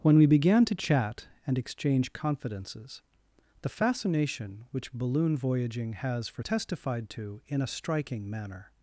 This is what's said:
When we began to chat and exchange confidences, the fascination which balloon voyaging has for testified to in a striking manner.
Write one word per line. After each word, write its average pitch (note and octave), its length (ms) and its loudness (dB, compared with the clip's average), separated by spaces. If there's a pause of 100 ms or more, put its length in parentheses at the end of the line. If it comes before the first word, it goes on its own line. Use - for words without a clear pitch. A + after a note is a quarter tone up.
When D#3 160 8
we D#3 80 12
began E3 400 6
to - 80 -4
chat A#2+ 540 -2 (180)
and B2+ 140 0
exchange C3 520 0
confidences, A#2 920 -8 (580)
the C#3+ 80 -4
fascination D3 1000 -2
which C3 220 -6
balloon C#3 440 0
voyaging A#2+ 560 -2
has A#2+ 340 -6
for - 140 -10
testified A#2+ 720 -4
to G#2 360 -10
in C#3 160 -2
a B2+ 40 -2
striking C3 600 -6
manner. G2+ 400 -10 (140)